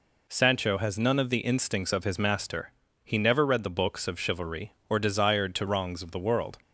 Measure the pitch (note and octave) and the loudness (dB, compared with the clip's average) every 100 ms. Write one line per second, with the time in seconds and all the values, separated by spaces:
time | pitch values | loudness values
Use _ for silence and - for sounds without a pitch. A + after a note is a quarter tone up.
0 | _ _ _ - B2+ B2+ A2 G2 A2 G2+ | _ _ _ 4 4 4 2 2 0 0
1 | A#2+ C#3 B2+ A#2+ B2 B2+ - G#2 F2+ G2 | 2 2 0 -2 0 -2 -2 -4 -2 -2
2 | G2+ F2+ G#2 G2+ - E2 - _ _ _ | -2 0 0 0 -4 -8 -8 _ _ _
3 | - A2+ A2 C3 C#3+ B2 G2 E2+ F#2+ - | -4 2 4 4 4 2 0 0 -2 -2
4 | - F2 - F2+ E2+ D#2+ G#2 _ _ G#2+ | -6 -4 -4 -4 -4 -6 -10 _ _ 0
5 | G#2 G2+ G#2 G#2 F#2+ F2+ G2 G2 F2+ F2+ | 0 2 4 4 0 -2 -2 -2 -2 -8
6 | F2 F#2 G2 A#2 D#2+ - _ | -8 -6 -2 -2 -2 -10 _